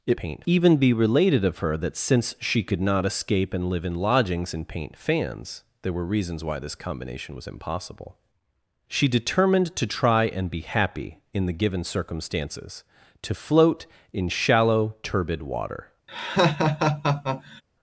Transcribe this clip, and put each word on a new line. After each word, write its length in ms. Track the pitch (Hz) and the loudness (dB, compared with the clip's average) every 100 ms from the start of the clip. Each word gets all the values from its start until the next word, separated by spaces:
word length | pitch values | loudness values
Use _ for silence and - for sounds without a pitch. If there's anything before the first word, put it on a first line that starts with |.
| - | 0
It 120 | 120 | -2
paint 280 | 85 69 - | -2 -4 2
even 320 | 175 175 151 | 4 6 6
be 160 | 131 | 6
related 500 | 113 110 131 190 135 | 4 4 4 4 4
of 140 | 95 85 | 2 0
her 180 | 85 78 | -2 -2
that 200 | 78 - | -4 -6
since 360 | - 123 113 - | 2 2 2 -8
she 240 | - 120 | -2 -2
could 160 | 98 90 | 0 -2
not 240 | 98 98 | 0 0
escape 480 | 92 - - 98 95 | 0 -4 0 0 0
and 160 | 92 90 | -2 -2
live 160 | 90 | -2
in 120 | 87 85 | -2 -2
lodgings 580 | 101 127 98 87 87 | 2 2 2 -2 -4
and 140 | 82 80 | -6 -8
paint 280 | 87 76 - | -8 -10 -8
fans 680 | - 160 80 52 - - _ _ | -2 -2 -2 -8 -12 -16 _ _
(there 100 | 98 | -4
were 140 | 87 87 | -4 0
reasons 360 | 107 87 82 | -2 -2 -4
why 160 | 80 73 | -4 -6
this 160 | 71 | -8
combination 600 | - 90 67 64 62 - 67 | -8 -8 -8 -8 -10 -12 -12
was 100 | - | -12
impossible) 680 | 50 - 85 - - - - _ _ _ _ _ _ _ | -10 -6 -6 -8 -16 -18 -20 _ _ _ _ _ _ _
she 180 | - 143 | 0 2
determined 680 | 120 - - 190 185 180 - | 2 0 2 4 4 2 -2
to 100 | 107 | -4
try 420 | - 123 113 113 | 2 2 4 2
and 220 | 95 92 | 0 -4
be 120 | 82 | -4
happy 560 | - 113 98 - 52 - _ | -2 0 0 -2 -10 -14 _
in 100 | 101 | -2
the 80 | 90 | -2
given 320 | 85 104 92 | 0 0 0
circumstances 1000 | 85 - 82 82 - 85 73 - - - _ _ _ _ | -4 -6 -4 -8 -4 -4 -4 -8 -14 -18 _ _ _ _
to 140 | - | -8
float 500 | - - 156 165 - - - _ | -8 2 6 6 4 -10 -20 _
in 160 | 107 90 | -4 -2
shallow, 680 | - - 117 113 110 107 - | 0 2 4 4 4 0 -4
turbid 400 | - 101 82 80 | -4 -2 -2 -4
water. 500 | 71 60 52 - - _ _ - - - 165 - 151 - 151 - 147 143 135 135 - - _ _ | -4 -6 -6 -10 -14 _ _ -12 -4 2 2 2 0 2 0 0 0 0 -2 -6 -10 -20 _ _